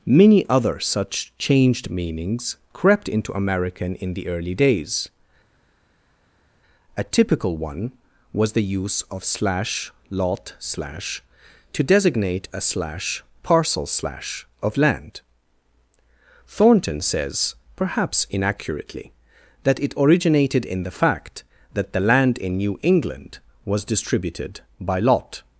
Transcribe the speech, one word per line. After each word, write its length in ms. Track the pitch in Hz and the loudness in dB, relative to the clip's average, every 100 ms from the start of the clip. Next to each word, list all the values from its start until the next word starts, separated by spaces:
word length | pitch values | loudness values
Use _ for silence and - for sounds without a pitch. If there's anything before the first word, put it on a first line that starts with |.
Many 440 | - 139 208 208 - | 6 8 10 8 6
other 320 | 131 113 73 | 2 2 -4
such 540 | - 104 98 - - _ | -4 -4 -4 -6 -10 _
changed 500 | - 135 127 120 - | 2 4 6 2 -4
meanings 680 | 92 85 80 87 117 - - _ | -4 -4 -4 -4 -4 -6 -12 _
crept 340 | - 185 202 - | 0 2 2 0
into 240 | 107 - | -2 -2
American 640 | 98 98 92 90 - 90 92 | -4 -2 0 -2 -4 -6 -6
in 160 | 92 | -6
the 140 | 87 - | -6 -4
early 260 | 87 87 | -4 -4
days. 560 | 92 139 101 71 - - _ _ _ _ _ _ _ _ _ _ _ _ _ _ _ _ _ _ - | 2 2 2 -2 -8 -8 _ _ _ _ _ _ _ _ _ _ _ _ _ _ _ _ _ _ -8
A 80 | |
typical 500 | 101 - 220 - 101 | -2 2 2 2 0
one 380 | 82 78 73 117 _ _ _ _ | -4 -6 -6 -8 _ _ _ _
was 180 | 101 107 | -2 0
the 120 | 117 | 0
use 380 | 98 95 98 - | -2 -4 -4 -6
of 200 | - 95 | -8 -10
slash 680 | - - 101 92 110 - - _ _ | -8 -2 -2 -2 -4 -6 -10 _ _
lot 440 | 95 92 92 - - | -2 -2 -2 -8 -16
slash 640 | - - 71 76 - - _ _ - - _ | -12 -10 -10 -10 -10 -12 _ _ -20 -20 _
to 120 | - | -4
designate 680 | 135 202 190 117 98 92 - | 2 4 4 0 -2 -4 -6
a 80 | 98 | -8
slash 640 | - - 82 85 - - _ _ | -4 -4 -4 -6 -8 -8 _ _
parcel 420 | - 165 160 - | 2 2 2 -4
slash 600 | 71 - 73 65 - - - _ | -6 -6 -8 -8 -12 -12 -14 _
of 140 | 107 | -4
land. 460 | 131 147 76 76 - _ _ _ _ _ _ _ _ _ _ _ _ _ | 2 0 0 -8 -20 _ _ _ _ _ _ _ _ _ _ _ _ _
Thornton 520 | - 220 220 - 73 | 4 6 6 2 -4
says, 540 | - 80 71 - - - _ - | -2 -2 -4 -4 -6 -8 _ -6
perhaps 500 | 185 233 180 - - | -4 -2 -2 -4 -4
inaccurately, 840 | 101 95 - - 76 - 67 - _ _ _ _ _ | -2 -2 -2 -6 -8 -8 -14 -14 _ _ _ _ _
that 160 | 135 135 | 0 0
it 140 | 139 | -2
originated 680 | - 143 175 175 151 139 131 | 2 4 4 4 4 2 0
in 180 | - 92 | -2 -6
the 80 | 90 | -6
fact 540 | - 165 85 - - _ _ _ | 0 0 0 -8 -20 _ _ _
that 200 | - 98 | -6 -2
the 80 | 95 | 0
land 360 | 101 127 131 120 | 4 4 4 0
in 200 | 92 92 | -2 -2
New 200 | 101 98 | -2 -2
England 580 | 170 185 90 67 - - _ _ | 2 2 0 -8 -14 -20 _ _
was 220 | - 101 | -4 -4
distributed 720 | - 107 - 113 87 - - - _ _ | 0 -4 0 -2 -2 -6 -10 -10 _ _
by 180 | 92 92 | -4 0
lot. 440 | 117 117 - - _ | 2 2 -2 -20 _